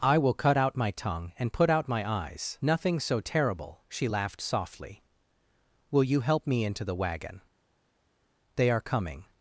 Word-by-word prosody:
"I 140 +3 +6
will 135 -6 +4
cut 140 +1 +4
out 135 0 +3
my 125 -5 0
tongue 85 -4 -6
and 120 -2 -3
put 170 -1 +4
out 155 -2 +3
my 110 -4 -2
eyes" 100 -9 -4
"Nothing 165 +2 +1
so 125 -3 0
terrible," 115 - -2
she 130 - -2
laughed 100 -4 -2
softly. - - -5 0.9
"Will 140 -2 +5
you 140 +2 +2
help 155 +5 +1
me 125 -6 +1
into 105 +1 -4
the 95 - -3
wagon? 90 +1 -5 1.1
They 125 -1 +4
are 115 - +3
coming." 95 - -4
125 Hz, 170 wpm, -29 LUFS, 100-140 Hz, 1.1 s, I